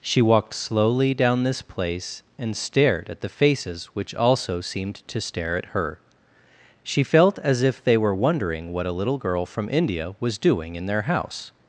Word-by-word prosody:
She 130 - +2
walked 110 -2 +4
slowly 120 +5 +2
down 125 -1 +2
this 130 0 -1
place 90 -1 -6
and 110 -3 -5
stared 135 - +2
at - - -11
the - - -5
faces 125 -13 +1
which 100 -1 -6
also 120 -6 +2
seemed 95 +2 -6
to - - -5
stare - - -3
at - - -4
her. - - -4 0.8
She 140 - +1
felt 175 +8 +6
as 135 -4 +1
if 130 -2 +1
they 120 -2 +5
were 105 -2 +2
wondering 85 - -1
what 90 +1 -3
a 90 - -2
little 100 +11 -2
girl 90 -7 -2
from 105 +3 -6
India 95 - -1
was 120 -4 -3
doing 85 -2 +1
in 85 +2 -7
their 105 +1 0
house. - - -4
110 Hz, 185 wpm, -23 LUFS, 90-130 Hz, 0.8 s, felt